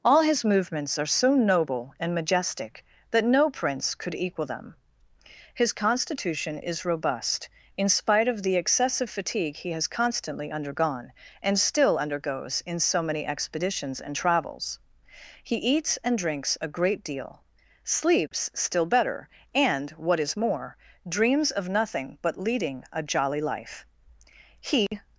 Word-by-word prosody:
All 285 Hz, +7 st, +7 dB
his 310 Hz, -5 st, +3 dB
movements 175 Hz, -, +1 dB
are 150 Hz, -, -1 dB
so 255 Hz, -, +4 dB
noble 160 Hz, -, +2 dB
and 170 Hz, +1 st, -2 dB
majestic 180 Hz, +2 st, -1 dB, 0.3 s
that 230 Hz, -1 st, +4 dB
no 275 Hz, +6 st, +5 dB
prince 140 Hz, -, -1 dB
could 175 Hz, -, -7 dB
equal 180 Hz, 0 st, -4 dB
them. -, -, -10 dB, 0.8 s
His 240 Hz, -3 st, +2 dB
constitution 210 Hz, -, -1 dB
is 170 Hz, +3 st, -5 dB
robust, 170 Hz, -2 st, -1 dB, 0.3 s
in 195 Hz, -, +1 dB
spite 210 Hz, +3 st, +4 dB
of 235 Hz, -5 st, 0 dB
the 190 Hz, -1 st, +1 dB
excessive 255 Hz, +6 st, +3 dB
fatigue 165 Hz, -6 st, -3 dB
he 180 Hz, -, -7 dB
has 160 Hz, -1 st, 0 dB
constantly 230 Hz, -12 st, -2 dB
undergone 145 Hz, -3 st, -3 dB, 0.3 s
and 200 Hz, 0 st, +2 dB
still 280 Hz, +7 st, +4 dB
undergoes 145 Hz, -3 st, -3 dB
in 170 Hz, -1 st, -5 dB
so 170 Hz, +2 st, +3 dB
many 155 Hz, -2 st, -3 dB
expeditions 145 Hz, -2 st, -3 dB
and 145 Hz, -, -9 dB
travels. 150 Hz, -, 0 dB, 0.6 s
He 235 Hz, -, -2 dB
eats 285 Hz, +8 st, +2 dB
and 245 Hz, -1 st, 0 dB
drinks 155 Hz, -7 st, 0 dB
a 160 Hz, -, -3 dB
great 180 Hz, +6 st, -1 dB
deal, 140 Hz, -4 st, -9 dB, 0.4 s
sleeps 340 Hz, +2 st, +2 dB
still 170 Hz, -2 st, +1 dB
better, 245 Hz, +8 st, +1 dB, 0.3 s
and, 145 Hz, -, +2 dB
what 160 Hz, +1 st, 0 dB
is 150 Hz, -, -1 dB
more, 225 Hz, +2 st, -3 dB, 0.3 s
dreams 235 Hz, -, +3 dB
of 195 Hz, -3 st, -4 dB
nothing 205 Hz, -9 st, -2 dB
but 170 Hz, +1 st, -2 dB
leading 185 Hz, -, -2 dB
a 160 Hz, -, -3 dB
jolly 145 Hz, 0 st, 0 dB
life. 150 Hz, -, -6 dB, 0.8 s
He 235 Hz, -10 st, +2 dB
180 Hz, 145 wpm, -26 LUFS, 150-230 Hz, 0.8 s, All